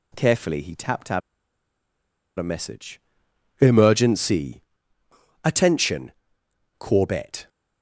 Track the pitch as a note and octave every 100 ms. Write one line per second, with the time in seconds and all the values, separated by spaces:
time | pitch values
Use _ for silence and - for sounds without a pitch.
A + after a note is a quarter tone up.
0 | _ - B2+ A#2 - D2 D#2 E2 - B2
1 | - F#2 _ _ _ _ _ _ _ _
2 | _ _ _ - E2+ E2 - A1 - -
3 | _ _ _ _ _ _ C3+ A#2 G#2+ G#2+
4 | A#2+ G2+ - F#2 C#2 A#1+ _ _ _ _
5 | _ _ _ _ E3 - F3+ D#3+ - D2+
6 | B1+ _ _ _ _ _ _ _ - G2
7 | F#2+ E2+ - - - _ _ _